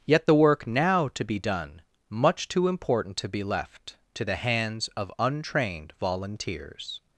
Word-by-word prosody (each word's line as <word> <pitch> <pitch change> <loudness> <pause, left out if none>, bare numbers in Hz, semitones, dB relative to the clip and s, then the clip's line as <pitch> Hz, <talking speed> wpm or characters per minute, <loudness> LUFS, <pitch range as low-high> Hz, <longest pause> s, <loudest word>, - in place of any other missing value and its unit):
Yet 160 +2 +4
the 160 - +8
work 150 -3 +6
now 150 +6 +3
to - - -5
be 105 -2 -3
done 85 -6 -5 0.3
much 130 - +2
too 180 -1 +2
important 120 - -1
to 110 - -3
be 100 +1 -4
left 100 +1 -6 0.2
to - - -4
the - - -1
hands 110 -2 0
of 100 -3 -5
untrained 125 - -2
volunteers. 95 +3 -6
115 Hz, 160 wpm, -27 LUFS, 100-150 Hz, 0.3 s, the